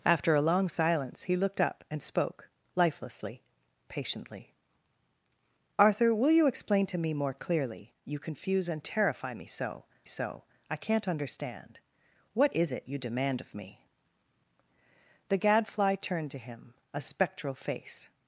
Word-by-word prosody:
After 165 Hz, -1 st, +5 dB
a 145 Hz, -, +5 dB
long 180 Hz, +5 st, +3 dB
silence 160 Hz, -5 st, 0 dB
he 180 Hz, -, +1 dB
looked 195 Hz, +2 st, 0 dB
up -, -, 0 dB
and 150 Hz, -1 st, -4 dB
spoke, -, -, +1 dB, 0.3 s
lifelessly, 175 Hz, -4 st, -1 dB, 0.4 s
patiently: -, -, -6 dB, 1.3 s
"Arthur, 215 Hz, +3 st, +6 dB
will 260 Hz, +8 st, +4 dB
you 320 Hz, -2 st, +7 dB
explain 200 Hz, -6 st, +2 dB
to 180 Hz, -1 st, -1 dB
me 160 Hz, -2 st, -1 dB
more 140 Hz, -3 st, -2 dB
clearly? 135 Hz, -, -3 dB
You 145 Hz, -, -5 dB
confuse 175 Hz, +5 st, -2 dB
and 155 Hz, -3 st, -4 dB
terrify 215 Hz, +4 st, 0 dB
me -, -, -12 dB
so -, -, -3 dB, 0.2 s
so, -, -, -4 dB, 0.2 s
I -, -, -2 dB
can't 220 Hz, -2 st, -1 dB
understand. 150 Hz, -7 st, -3 dB, 0.5 s
What 280 Hz, +4 st, +4 dB
is 165 Hz, -5 st, +3 dB
it -, -, -5 dB
you 140 Hz, +3 st, -5 dB
demand 130 Hz, +1 st, -2 dB
of -, -, -14 dB
me?" 100 Hz, 0 st, -11 dB, 1.5 s
The 195 Hz, -, +3 dB
Gadfly 210 Hz, -1 st, +3 dB
turned 170 Hz, -5 st, -4 dB
to 135 Hz, -4 st, -6 dB
him 120 Hz, 0 st, -14 dB, 0.2 s
a 145 Hz, -, -3 dB
spectral 145 Hz, -2 st, 0 dB
face. -, -, -3 dB
170 Hz, 145 wpm, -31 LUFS, 140-195 Hz, 1.5 s, you